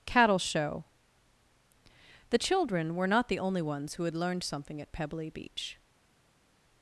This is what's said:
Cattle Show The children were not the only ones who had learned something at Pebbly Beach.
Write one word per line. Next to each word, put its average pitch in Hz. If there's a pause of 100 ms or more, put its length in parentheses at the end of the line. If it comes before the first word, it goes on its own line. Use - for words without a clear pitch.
Cattle 214
Show 160 (1500)
The 240
children 208
were 185
not 220
the 190
only 190
ones 147
who 170
had 165
learned 180
something 147
at -
Pebbly 160
Beach. - (1040)